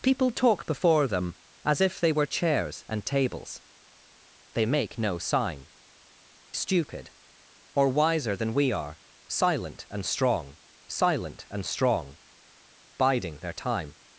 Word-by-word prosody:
People 260 Hz, -1 st, +3 dB
talk 230 Hz, -4 st, +3 dB
before 155 Hz, -1 st, +4 dB
them 90 Hz, -5 st, -2 dB, 0.3 s
as 150 Hz, -1 st, +2 dB
if 190 Hz, -1 st, +2 dB
they 165 Hz, -2 st, +4 dB
were 150 Hz, -1 st, +2 dB
chairs 155 Hz, 0 st, 0 dB
and 110 Hz, -2 st, -4 dB
tables. 135 Hz, -2 st, -1 dB, 0.9 s
They 115 Hz, -, +2 dB
make 135 Hz, +4 st, 0 dB
no 105 Hz, -6 st, -1 dB
sign. 70 Hz, -4 st, -1 dB, 0.8 s
Stupid? 175 Hz, -5 st, -1 dB, 0.6 s
or 140 Hz, 0 st, +5 dB
wiser 150 Hz, -6 st, +2 dB
than 110 Hz, +3 st, -2 dB
we 140 Hz, -2 st, +3 dB
are; 80 Hz, -6 st, -5 dB, 0.3 s
silent -, -, 0 dB
and 100 Hz, -1 st, -6 dB
strong 90 Hz, -, 0 dB, 0.3 s
silent -, -, 0 dB
and 100 Hz, -1 st, -6 dB
strong, 95 Hz, -, 0 dB, 0.8 s
biding 125 Hz, -, +2 dB
their -, -, -6 dB
time? 75 Hz, -3 st, -4 dB
130 Hz, 125 wpm, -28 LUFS, 100-155 Hz, 0.9 s, or